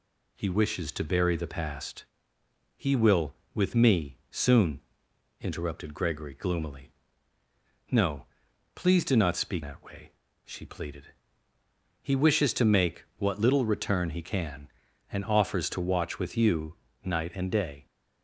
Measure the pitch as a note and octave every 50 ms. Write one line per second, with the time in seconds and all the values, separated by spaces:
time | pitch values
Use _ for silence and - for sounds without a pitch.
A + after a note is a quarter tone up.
0 | _ _ _ _ _ _ _ _ - F#2+ F2+ G2+ G#2+ G2 - - E2+ D2+ - -
1 | F2+ D2+ F#2 F2+ F2+ F2 F2 D#2+ E2+ D#2+ - E2+ D#2+ D2+ D2 C#2+ - - - -
2 | - _ _ _ _ _ _ _ _ _ _ _ _ _ _ _ - C#3 C#3 B2
3 | A2 A2 G2 F2 D#2 C#2+ - _ _ _ _ G#2+ G2+ F#2 - A#2 A#2 A#2 G2 E2+
4 | D2+ C#2 - _ _ _ - - - B2+ B2+ A#2+ G2 E2 C#2+ C#2 _ _ _ _
5 | _ _ _ _ _ _ _ _ - F#2+ E2 F2+ E2+ E2+ D2+ - E2+ D2+ D2+ -
6 | F2+ E2+ D#2+ C#2+ D2 D2 C#2 _ - F#2 F2 E2+ D#2+ D2 C2+ C2+ C2+ - _ _
7 | _ _ _ _ _ _ _ _ _ _ _ _ _ _ _ _ _ _ B2+ A#2
8 | G2 D#2+ D2 C#2 - _ _ _ _ _ _ _ _ _ _ - - F3+ F#3 F3+
9 | - - C3+ A2+ G2+ F2 E2+ - - - F#2+ E2+ D2 C#2+ C#2+ - - - D2 C#2+
10 | C#2+ - _ _ _ _ _ _ _ - - - - C#2+ - - E2 D2 C#2 C#2+
11 | C#2 - _ _ _ _ _ _ _ _ _ _ _ _ _ _ _ _ _ _
12 | _ - C3+ C3 C#3+ D#3 C#3 - D3+ B2 - - B2+ A2 G#2 G2 F2+ E2+ - -
13 | - _ _ _ G2+ G2+ F#2+ G2 G#2 B2 C3+ C#3+ B2 G#2+ G#2+ G2 - - G2+ F#2
14 | F2+ E2+ D2+ F2 E2 - - F#2+ E2+ D2 C#2+ C#2+ C#2+ - _ _ _ _ _ _
15 | _ _ - G2 G2 G#2+ G#2+ G#2+ G2 - - F#2 D#2+ - - F#2 F2 F2+ F#2 F2+
16 | E2+ - - - F#2+ E2+ - A2+ A2+ G#2+ F2+ D#2 D#2 D#2+ - _ _ _ _ _
17 | _ F2+ F2 E2 E2 F2 - F#2 F2+ F#2 G2 G#2+ F2+ D#2 C#2+ C#2+ - _ _ _
18 | _ _ _ _